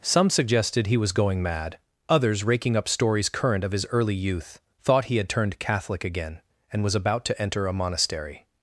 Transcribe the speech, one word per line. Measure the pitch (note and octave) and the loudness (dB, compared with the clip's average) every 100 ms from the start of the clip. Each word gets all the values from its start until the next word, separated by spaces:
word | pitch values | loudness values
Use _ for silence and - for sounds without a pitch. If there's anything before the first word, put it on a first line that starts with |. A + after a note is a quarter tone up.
Some | - F3 F#3+ | 4 4 4
suggested | - A#2+ A#2 G#2+ B2 G2+ | 2 2 2 2 0 2
he | A#2+ | 2
was | G#2 | 2
going | F#2 G2+ F#2+ | 2 2 0
mad | F2 D#2+ D#2+ - _ _ - | -2 -4 -6 -10 _ _ 0
others, | D#3+ A#2+ G#2 | 2 4 0
raking | G#2 A#2+ B2+ | 0 0 2
up | A2 - | 0 0
stories | - A#2 G#2+ G2+ | 0 2 2 0
current | - C3 G2 | 0 0 0
of | F#2+ | -2
his | G2 G2 | -4 -2
early | A#2+ A2 | 0 0
youth, | F#2+ G2 F2+ - - _ _ | 0 -2 -4 -6 -20 _ _
thought | - C3+ | 2 2
he | B2+ | 2
had | A#2 F#2+ | -2 0
turned | - G#2 - | -2 -2 -2
Catholic | - G#2 - F#2+ | -4 -4 -4 -6
again, | F#2+ F2 D#2+ D#2+ _ _ _ | -4 -6 -6 -10 _ _ _
and | G#2+ | -2
was | G2+ | 0
about | G#2 G2 A#2 | 0 0 -2
to | - G#2 | -2 -4
enter | G2+ G2+ F#2+ | -2 -2 -2
a | |
monastery. | F#2+ F2+ F2 - D#2+ D2 D2 _ _ | -2 -2 -2 -2 -4 -8 -12 _ _